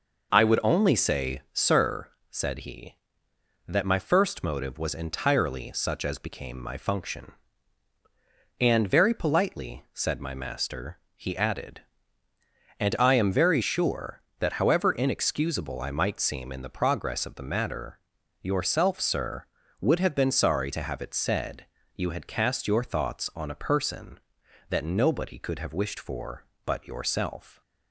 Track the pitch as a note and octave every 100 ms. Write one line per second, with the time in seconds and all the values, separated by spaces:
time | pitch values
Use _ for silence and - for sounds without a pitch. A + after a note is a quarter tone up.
0 | _ _ _ G2+ A2 A2 G#2+ E3+ G#3+ A#2
1 | - D2 C2+ - _ - - D3+ C2 -
2 | - _ _ - C#2+ C2 - A#1 - _
3 | _ _ _ _ _ _ - G#2 F#2+ F#2+
4 | - F#3 G3 - E2+ C#2+ C2+ C2+ D#2+ D2+
5 | E2 - C#3 C#3 D#2 C2 A#2 - - D#2
6 | D2+ D2 - - C2 B1+ A#1+ B1+ - G2+
7 | - - - - _ _ _ _ _ _
8 | _ _ _ _ _ _ B2 A#2 G2 D3
9 | G3+ A3+ D#3 D#3 G3+ D#3 B2+ A#1 _ -
10 | - B1+ C#2 C2+ - - - B1 C2+ -
11 | _ _ F#2 F2+ A2 - - - _ _
12 | _ _ _ _ _ _ _ _ G2+ -
13 | B2 C3 G#2 G2+ E3+ D#3 - - E3 C2
14 | - - _ _ F2 - G2+ E3+ F#3+ -
15 | C3+ - - - D#3+ G#2+ C#2+ B1+ C2+ C#2+
16 | G#2 - - C2 B1+ C2 C2 - C3 C3
17 | C2 A#1+ - - C2+ F#2+ A2 A#1 A1+ -
18 | _ _ _ _ F2+ F#2+ - - F#3 F#3
19 | - D2 A#1 A#1 - _ _ _ G2+ E3
20 | F#3 C#3+ C3 - F2+ C#2+ C#2 D2+ D2 C2+
21 | B1+ - - G2 A#1+ - - _ _ -
22 | F2 E2 - - A2+ - - G#2+ A#2+ D#2+
23 | B1+ - - - D#2 C#3+ - D3 - -
24 | - - _ _ _ - _ F2 D2+ F#2+
25 | C#3 C#3 - - - D#2+ D2+ E2 G#2 -
26 | - B1+ A1+ A#1+ _ _ - C2+ - B1
27 | - - F#2+ - - - _ _ _